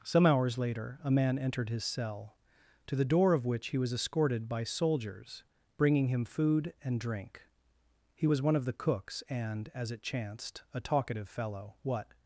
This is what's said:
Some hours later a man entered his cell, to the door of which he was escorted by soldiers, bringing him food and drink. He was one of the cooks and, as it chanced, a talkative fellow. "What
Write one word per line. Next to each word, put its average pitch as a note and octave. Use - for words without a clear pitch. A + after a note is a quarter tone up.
Some F3
hours B2+
later A#2+
a C#3
man C3+
entered C3
his A#2
cell, G#2+
to -
the C3+
door F3
of C3
which A#2+
he C#3+
was B2+
escorted B2
by A#2
soldiers, A2+
bringing D3
him B2
food D#3
and B2
drink. A2
He D#3+
was D3+
one D3+
of C3+
the B2
cooks -
and, A2
as A#2+
it A#2
chanced, A2
a B2
talkative A#2
fellow. G#2
"What A#2+